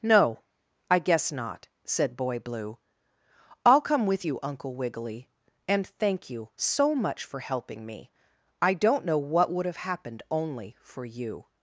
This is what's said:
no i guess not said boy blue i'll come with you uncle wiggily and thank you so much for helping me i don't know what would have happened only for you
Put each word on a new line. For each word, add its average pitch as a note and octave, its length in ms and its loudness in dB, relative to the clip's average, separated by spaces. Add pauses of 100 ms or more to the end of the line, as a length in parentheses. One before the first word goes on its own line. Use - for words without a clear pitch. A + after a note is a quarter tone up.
no G3 360 6 (500)
i F3+ 80 6
guess E3 340 2
not A#2+ 360 -8 (180)
said B2 320 -2
boy B2+ 220 -4
blue A2+ 400 -8 (840)
i'll C4+ 180 8
come C4+ 260 0
with F#3+ 180 0
you D3 200 -2
uncle C#3 300 -8
wiggily A#2 560 -6 (380)
and G3 220 0
thank G3 420 -2
you A2+ 240 -8
so D4 400 0
much G#3 300 -2
for C3 160 -10
helping A#2 440 -6
me A2 260 -12 (520)
i F#3+ 120 2
don't A3 300 2
know D#3+ 140 2
what D#3 320 2
would F3+ 140 -2
have F3+ 240 -6
happened A#2+ 420 -8
only D3 500 -4
for - 240 -12
you A2+ 420 -8 (160)